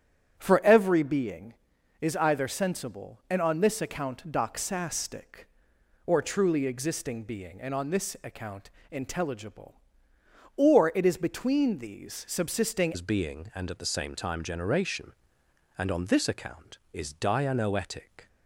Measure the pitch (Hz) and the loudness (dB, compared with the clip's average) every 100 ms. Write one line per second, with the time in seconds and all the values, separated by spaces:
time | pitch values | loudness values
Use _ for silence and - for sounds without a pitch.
0 | _ _ _ _ - 185 202 220 190 170 | _ _ _ _ 4 6 10 8 8 4
1 | 143 147 117 82 104 - _ _ _ _ | 4 0 -2 -8 -14 -20 _ _ _ _
2 | 160 156 156 143 131 - 190 175 131 98 | -4 2 2 2 0 0 -2 -2 -8 -10
3 | 101 113 _ 185 165 160 208 214 156 - | -14 -18 _ 0 2 4 2 2 -6 -4
4 | 139 123 165 139 113 - - 185 170 - | -6 -6 -4 -2 -2 -4 -4 -4 -4 -4
5 | - - - - - _ _ _ _ _ | -6 -10 -16 -20 -20 _ _ _ _ _
6 | - 165 - - 190 156 135 127 143 156 | 2 2 2 2 4 4 0 -2 -4 -4
7 | 143 113 107 107 90 95 127 139 139 190 | -6 -8 -8 -10 -10 -10 -6 -4 -2 -2
8 | - - 131 - 110 98 - - _ 143 | -4 -10 -14 -10 -10 -10 -16 -20 _ -8
9 | 131 180 165 113 110 - - _ _ _ | -6 -4 -4 -4 -10 -16 -20 _ _ _
10 | _ _ _ - - - 285 269 160 190 | _ _ _ -20 -16 4 8 8 6 4
11 | 180 165 170 - 247 285 277 180 113 98 | 2 2 -4 -2 -2 2 2 0 -8 -12
12 | - - - - 170 - 220 - 180 90 | -14 -14 -8 -4 -2 0 -2 0 0 -2
13 | 87 104 78 69 80 95 90 87 - - | -2 0 0 -6 -10 -8 -8 -6 -4 -4
14 | 71 69 90 82 82 85 90 160 185 - | -4 -6 -4 -4 -4 -4 0 0 -2 -6
15 | - _ _ _ _ _ _ - 92 87 | -12 _ _ _ _ _ _ -6 -2 -2
16 | 92 - - - - - - - _ 87 | 2 0 0 -4 -10 -16 -20 -20 _ -10
17 | 76 76 101 120 139 131 107 98 98 - | -10 -2 0 2 0 0 0 -2 -4 -12
18 | - - - _ | -16 -20 -20 _